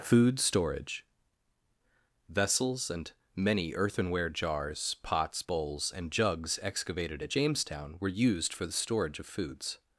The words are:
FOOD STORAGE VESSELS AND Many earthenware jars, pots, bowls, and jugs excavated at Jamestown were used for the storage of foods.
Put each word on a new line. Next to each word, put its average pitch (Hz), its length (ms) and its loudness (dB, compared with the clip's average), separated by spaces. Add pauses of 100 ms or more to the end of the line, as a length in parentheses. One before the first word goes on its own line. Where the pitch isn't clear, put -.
FOOD 120 380 6
STORAGE 73 640 0 (1200)
VESSELS 127 640 2
AND 85 220 -4 (240)
Many 95 400 2
earthenware 90 540 2
jars, 76 760 -2
pots, - 400 0
bowls, 73 520 -2
and 85 200 -6
jugs 85 500 0
excavated 85 600 -4
at - 100 -6
Jamestown 87 720 -2
were 95 100 0
used 95 440 2
for 90 140 -6
the 82 60 -8
storage 92 480 -2
of 78 60 -12
foods. - 520 -6 (200)